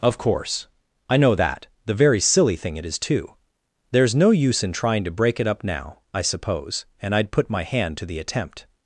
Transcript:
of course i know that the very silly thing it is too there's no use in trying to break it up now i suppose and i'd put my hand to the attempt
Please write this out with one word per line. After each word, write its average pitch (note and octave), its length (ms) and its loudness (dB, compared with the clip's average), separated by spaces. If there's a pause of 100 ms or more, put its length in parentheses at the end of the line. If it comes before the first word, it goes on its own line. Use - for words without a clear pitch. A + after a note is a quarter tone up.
of A#2+ 160 2
course - 500 -2 (420)
i B2+ 80 4
know C3+ 180 6
that D#2+ 320 -2 (180)
the A2 80 -4
very A#2+ 260 4
silly B2 360 2
thing D#2+ 200 -8
it D#2+ 100 -10
is D#2+ 120 -8
too - 380 -4 (560)
there's B2 240 4
no F#3 160 6
use C#3 320 2
in F#2 100 -4
trying A2 300 0
to F2 80 -4
break A2+ 280 0
it A#2+ 80 0
up G#2 160 -4
now D2 360 -8 (140)
i F#2+ 100 -2
suppose F2 600 -6 (160)
and G2+ 120 -2
i'd G#2 180 0
put - 180 0
my F#2+ 140 -4
hand F2 340 -4
to - 100 -10
the E2 100 -8
attempt - 480 -8 (200)